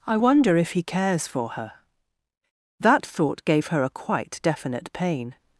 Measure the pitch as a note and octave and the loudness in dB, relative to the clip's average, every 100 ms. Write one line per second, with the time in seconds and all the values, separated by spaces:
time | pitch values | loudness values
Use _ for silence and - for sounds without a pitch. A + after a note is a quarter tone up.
0 | - A3 A#3+ D4 A#3 E3+ E3+ F#3 - F#3 | -2 2 4 6 6 4 2 -2 -2 -2
1 | F#3+ F3 - C3+ A2+ - A2 - _ _ | 0 -2 -2 -6 -6 -8 -12 -16 _ _
2 | _ _ _ _ _ _ _ _ G#3+ - | _ _ _ _ _ _ _ _ 2 2
3 | - - D3 - - D3+ - D#3+ C3 - | 0 -2 -2 -2 0 0 2 -2 -2 -4
4 | - E3 - - E3+ D3 C#3 B2 F3+ - | -6 -6 -6 -4 -4 -2 -6 -8 -10 -6
5 | F3+ D3 A#2+ - _ | -4 -4 -6 -14 _